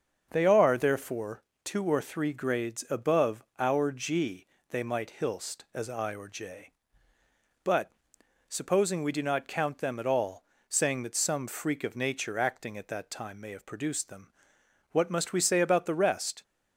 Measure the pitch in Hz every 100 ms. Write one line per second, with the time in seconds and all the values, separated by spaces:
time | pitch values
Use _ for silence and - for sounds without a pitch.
0 | _ _ _ 165 175 214 151 127 143 135
1 | - 120 107 113 _ _ - 202 190 143
2 | - - 151 131 131 120 117 113 - 123
3 | 131 165 123 110 _ - 127 143 143 131
4 | 123 165 135 90 _ _ _ 123 117 117
5 | 110 - 139 95 - - - - 117 117
6 | 107 101 101 - 101 95 - _ _ _
7 | _ _ _ _ _ _ 180 170 107 _
8 | _ _ _ _ _ - - 185 196 180
9 | 147 147 143 139 - - 147 139 139 120
10 | 120 131 101 95 _ _ _ - 147 131
11 | 117 - - 147 123 - 156 143 120 120
12 | 131 131 - 104 127 - 117 104 - 107
13 | - - 107 101 107 95 - 107 151 143
14 | - 98 98 _ _ _ _ _ _ 156
15 | 180 170 - 185 - 180 170 175 175 160
16 | 190 107 - - _ _ _